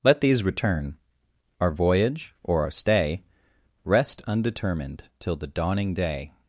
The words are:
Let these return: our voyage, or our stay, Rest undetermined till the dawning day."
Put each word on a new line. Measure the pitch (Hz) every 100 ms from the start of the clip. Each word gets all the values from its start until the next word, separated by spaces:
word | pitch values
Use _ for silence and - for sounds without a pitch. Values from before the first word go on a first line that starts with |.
Let | 135 143
these | 139 131
return: | 95 - 107 82 71 - _ _ _ _ _ _
our | 90
voyage, | 78 87 92 113 156 - _
or | - 82
our | 73
stay, | - - 107 76 78 _ _ _ _ _ _
Rest | 90 107 139 - -
undetermined | 107 113 110 98 85 69 71 - _
till | - 80
the | 76
dawning | - 85 98 98
day." | 90 87 71 69 _